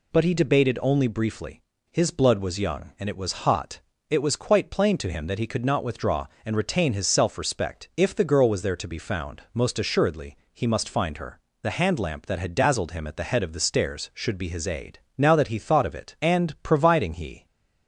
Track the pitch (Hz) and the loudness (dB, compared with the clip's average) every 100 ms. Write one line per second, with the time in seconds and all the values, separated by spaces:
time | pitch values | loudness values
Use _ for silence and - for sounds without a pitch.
0 | _ 165 165 170 147 139 131 117 131 143 | _ 2 2 2 4 4 4 2 2 2
1 | 127 107 113 - 71 - _ _ _ - | 2 0 -2 -4 -12 -14 _ _ _ -2
2 | 165 - 131 104 95 90 95 71 78 _ | -2 4 4 4 0 -2 -2 -4 -8 _
3 | 101 92 92 - - 95 67 - _ _ | -6 -4 -8 -2 0 0 -2 -16 _ _
4 | _ 151 143 - - 208 - - 208 180 | _ 0 0 -4 2 2 2 0 0 2
5 | 98 87 78 98 113 123 123 143 123 - | -2 -4 -4 -4 -2 -2 0 -2 -4 -2
6 | 110 76 71 _ 113 107 104 180 160 101 | 0 0 -4 _ -4 -2 0 0 0 0
7 | 92 - 113 - 87 - 90 - - - | 0 2 0 0 -8 -4 -6 -6 -12 -2
8 | 196 - 165 139 123 101 98 90 87 82 | 0 0 2 4 4 4 -2 -4 -6 -10
9 | - 92 71 - - 113 123 - 101 - | -6 -6 -6 -12 -10 -2 -2 0 -2 2
10 | 113 78 71 - _ - 120 110 - 120 | 2 0 -14 -18 _ -4 -2 0 -2 -2
11 | 85 73 64 - _ _ 110 - 185 156 | -4 -6 -12 -14 _ _ -6 0 0 0
12 | 87 76 - 90 90 85 147 120 80 85 | -2 -4 -6 -6 -4 0 2 2 -4 -6
13 | 76 - 87 123 87 82 - 135 80 73 | -8 -8 -2 -2 -2 -4 -2 0 -2 -4
14 | - - - 95 90 87 80 76 52 - | -12 -6 -6 -4 -6 -6 -4 -6 -8 -20
15 | _ - 143 160 127 110 - 151 98 67 | _ 0 4 4 4 -2 2 2 2 -6
16 | - - 160 175 170 - - 151 165 165 | -14 -4 0 2 0 -4 0 4 6 4
17 | 92 80 73 - _ _ _ _ | 0 -4 -10 -12 _ _ _ _